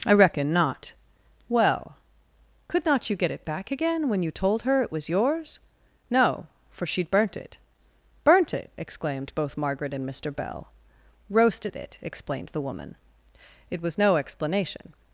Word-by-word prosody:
I 225 -3 +6
reckon 165 -8 +6
not." 175 +1 +1 0.5
"Well! 235 -2 +2 0.7
could 350 - -1
not 280 -8 +2
you - - +1
get 175 -3 +1
it - - -8
back 160 +5 -6
again 320 +1 0
when 195 -5 +1
you 160 - -2
told 195 +6 0
her 265 +1 +3
it 250 - -3
was 155 -1 -5
yours?" 285 - 0 0.5
"No! 250 -8 +3 0.2
for 175 - -6
she'd 180 0 -1
burnt 200 -1 +3
it." - - -14 0.6
"Burnt 335 +2 +7
it!" - - -6
exclaimed 135 -3 -6
both 150 -2 -3
Margaret 145 -1 -3
and 135 -1 -5
Mister 135 +3 -6
Bell. - - -8 0.6
"Roasted 225 -1 +3
it!" - - -11
explained - - -6
the - - -2
woman. - - -8 0.7
It 180 -2 -5
was 170 +1 -3
no 205 -3 +6
explanation. 155 +5 -3
190 Hz, 160 wpm, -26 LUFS, 155-240 Hz, 0.7 s, Burnt